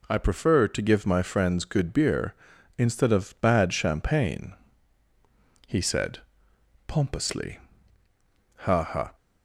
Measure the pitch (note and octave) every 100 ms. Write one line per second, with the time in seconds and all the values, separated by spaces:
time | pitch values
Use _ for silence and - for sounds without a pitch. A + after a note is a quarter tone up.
0 | - G#2+ - F2+ D#3+ D#3 G#2+ - G#2+ G#2+
1 | G2+ F2+ F2+ G#2 F2+ F2+ - G#2 E2+ C#3
2 | D3 C#2+ G2+ - - - _ - A#2+ -
3 | B2 G2+ F#2+ - A2+ A#2 F#2 - F2+ D#2
4 | - D3+ G2 - - - _ _ _ _
5 | _ _ _ _ _ _ _ G2+ - -
6 | G1+ - - _ _ _ _ _ - D#3
7 | C#3+ - - - G1+ - - _ _ _
8 | _ _ _ _ _ _ - F2+ D#2+ -
9 | - _ _ _